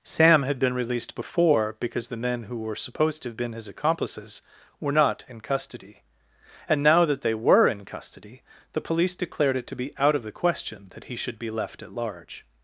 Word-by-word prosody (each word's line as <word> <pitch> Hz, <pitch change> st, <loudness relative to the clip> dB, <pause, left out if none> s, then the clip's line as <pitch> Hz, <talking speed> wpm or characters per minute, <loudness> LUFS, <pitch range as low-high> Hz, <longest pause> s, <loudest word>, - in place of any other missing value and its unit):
Sam 160 Hz, -2 st, +7 dB
had 140 Hz, +1 st, -1 dB
been 125 Hz, 0 st, +1 dB
released 125 Hz, -1 st, -2 dB
before 130 Hz, -11 st, +2 dB
because 120 Hz, -1 st, -3 dB
the 125 Hz, -, -7 dB
men 125 Hz, 0 st, -2 dB
who 120 Hz, +3 st, -7 dB
were 110 Hz, -1 st, -5 dB
supposed 155 Hz, +7 st, -1 dB
to 125 Hz, -, -4 dB
have 115 Hz, -, -14 dB
been 120 Hz, -1 st, -3 dB
his 110 Hz, -1 st, -6 dB
accomplices -, -, -1 dB, 0.4 s
were 145 Hz, -, -2 dB
not 150 Hz, -2 st, +3 dB
in 115 Hz, -3 st, -14 dB
custody; 120 Hz, -6 st, -4 dB, 0.7 s
and 150 Hz, -2 st, +3 dB
now 160 Hz, +4 st, +7 dB
that 145 Hz, -4 st, 0 dB
they 110 Hz, -, +1 dB
were 110 Hz, +1 st, +6 dB
in 100 Hz, -2 st, -3 dB
custody 110 Hz, +5 st, -10 dB, 0.3 s
the 155 Hz, -, -1 dB
police 175 Hz, +2 st, 0 dB
declared 150 Hz, -7 st, 0 dB
it 125 Hz, -2 st, -4 dB
to -, -, -6 dB
be 125 Hz, +3 st, -6 dB
out 145 Hz, +2 st, +4 dB
of 125 Hz, -, -2 dB
the 110 Hz, -, -8 dB
question 110 Hz, -, -1 dB
that -, -, -15 dB
he 125 Hz, -, -7 dB
should 115 Hz, -1 st, -4 dB
be 115 Hz, 0 st, -6 dB
left 110 Hz, 0 st, -5 dB
at -, -, -13 dB
large. 115 Hz, -, -7 dB
125 Hz, 210 wpm, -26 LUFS, 115-150 Hz, 0.7 s, Sam